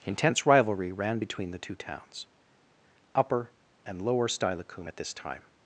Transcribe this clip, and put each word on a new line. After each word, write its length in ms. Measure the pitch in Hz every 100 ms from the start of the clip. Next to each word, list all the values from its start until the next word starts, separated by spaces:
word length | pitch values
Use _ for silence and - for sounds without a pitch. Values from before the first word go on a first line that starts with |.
Intense 420 | - 98 151 -
rivalry 460 | 147 139 110 98 90
ran 280 | 95 101 113
between 340 | 107 - 90
the 60 | 90
two 180 | - 98
towns, 500 | - 71 - - - _ _ _ _ _ _ _ _
upper 380 | - - 120 117 _ _ _
and 160 | - 90
lower 260 | 104 123 117
Steilacoom, 640 | - 95 87 87 - 85
at 100 | -
this 180 | -
time. 280 | - 76 69 - _